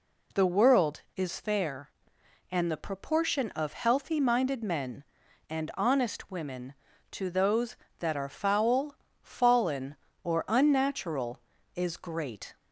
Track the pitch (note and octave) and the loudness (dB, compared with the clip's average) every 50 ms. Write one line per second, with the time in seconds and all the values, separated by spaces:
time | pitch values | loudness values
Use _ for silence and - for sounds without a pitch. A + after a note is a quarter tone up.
0 | _ _ _ _ _ _ _ G3+ F#3+ F3+ F3 G3 A3+ C4+ C4 G#3 E3 D3+ D3 - | _ _ _ _ _ _ _ 2 2 4 4 4 6 6 8 6 4 2 -2 -6
1 | - _ _ - F#3+ E3+ - - _ G#3+ G#3 G3+ F#3 D3+ C#3 C3 C#3+ _ _ _ | -20 _ _ -4 -4 -4 -4 -8 _ -2 0 0 0 -2 -4 -8 -12 _ _ _
2 | _ _ _ _ _ _ _ _ _ _ F#3 F3+ F3 E3+ D#3+ - - - G3 F#3+ | _ _ _ _ _ _ _ _ _ _ -2 -2 0 0 -2 -4 -4 -8 -8 -8
3 | - - D#4 D#4+ E4 - - D4 A#3+ G3 - D#3+ D#3 D3 - - - A#3 B3 C#4+ | -4 -2 0 0 0 0 -2 -2 -4 -4 -2 -4 -4 -4 -4 -2 2 2 2 2
4 | - - D#4+ D4+ C#4 B3 A#3 B3 C4 B3+ C4+ A#3 A3 G3+ F3 D3 C3+ B2+ A#2 C3+ | 0 -2 0 0 2 2 2 2 0 0 -2 -4 -2 -2 -2 -2 -2 -4 -6 -10
5 | - _ _ _ _ _ _ _ _ _ D#3 D#3+ D#3+ D3+ - - G3 A#3+ C4+ C#4 | -14 _ _ _ _ _ _ _ _ _ -6 -4 -4 -6 -4 -2 0 2 2 2
6 | B3+ G#3+ - - - - F#3 F3+ D#3 C#3+ C3 B2+ B2 C3 C#3+ _ _ _ _ _ | 0 -2 -4 -10 -12 -8 -8 -6 -6 -6 -6 -8 -10 -10 -14 _ _ _ _ _
7 | _ _ - - F#3+ F#3 E3+ F#3 F#3+ G3+ G#3+ A#3 A#3+ A#3 - _ - _ _ _ | _ _ -8 -6 -6 -2 2 2 2 4 2 0 -2 -4 -8 _ -20 _ _ _
8 | F3 D#3+ D3+ C#3+ C#3 C#3 - - - G3 G3+ G#3 A3 A#3 B3 C4 D4 D4 - _ | -4 -2 -2 -2 -4 -6 -8 -2 0 0 2 2 2 2 0 0 -2 -4 -12 _
9 | _ _ _ _ _ - - - B3 A#3+ B3 B3 A3 E3+ C#3+ C3+ C3 C#3 D3 _ | _ _ _ _ _ -20 -2 2 4 4 6 4 2 0 -2 -2 -6 -8 -10 _
10 | _ _ _ _ _ E3+ E3 E3 - - G#3+ B3+ C#4+ D4+ C#4 C4+ C4+ C#4 C#4 - | _ _ _ _ _ -2 -2 -2 0 0 2 4 4 4 4 4 2 0 -2 -4
11 | - F3 D#3 C#3 B2 A#2+ B2 - _ _ _ _ _ _ _ F3+ F3+ F3 E3+ - | -6 -4 -2 -2 -2 -4 -6 -10 _ _ _ _ _ _ _ -2 -2 -2 -4 -6
12 | - F3 D#3+ E3 D#3 C3 A2 F#2+ - - - _ _ _ | -8 -6 -4 -4 -4 -4 -6 -10 -14 -16 -16 _ _ _